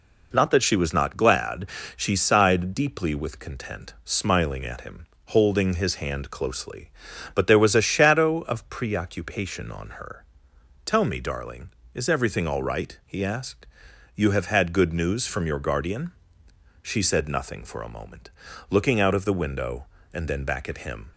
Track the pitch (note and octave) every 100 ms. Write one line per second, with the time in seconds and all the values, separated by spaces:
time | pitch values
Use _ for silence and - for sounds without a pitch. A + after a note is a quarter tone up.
0 | _ _ _ A#2+ D3 C#3 - G2+ E2+ D#2+
1 | C#2+ - A2 F2 A1+ B1 G2+ - - -
2 | - G2 - G#2+ F#2+ F#2 F#2 F#2+ C#3+ -
3 | E2+ D2 D2+ - - C2 - - - -
4 | - - G#2+ F#2 D#2 C2+ B1 A#1+ - F2
5 | - _ - A2+ G#2 G2 F#2+ F2 F#2 -
6 | D2 C#2+ C#2+ - C2+ - - - - -
7 | - - - - F#2+ A2 G#2+ A2 G#2 -
8 | D3+ D#3 D#3+ D#3+ - A#2 - - A#2 F#2+
9 | E2+ - D#2 - F#2+ - A1+ G1+ G#1 -
10 | - - - - _ - _ - - A3
11 | D#3+ C2 C#2 B1 A#1 A#1+ D2+ _ - -
12 | B2 D#3 A#2 G#2 E2 C#2 C2 D2 D2 -
13 | _ F#2 G2 A#2 C3 - - - - -
14 | - - G#2 G2 F2+ G#2 F2 F#2 F2 E2+
15 | E2+ A2 - G2+ E2 D2 D2 C#2+ E2 A2
16 | E3+ _ _ _ - _ _ _ - A2+
17 | F#2+ F2 D2 C#2 - G1+ - - A1+ A1+
18 | G1+ - - - - - - G2 A#2+ A2
19 | G2 G2 G2+ F#2+ D2 C2+ B1 B1 - _
20 | _ - D#2 C#2 C#2 B1+ - D2+ - A1
21 | G#1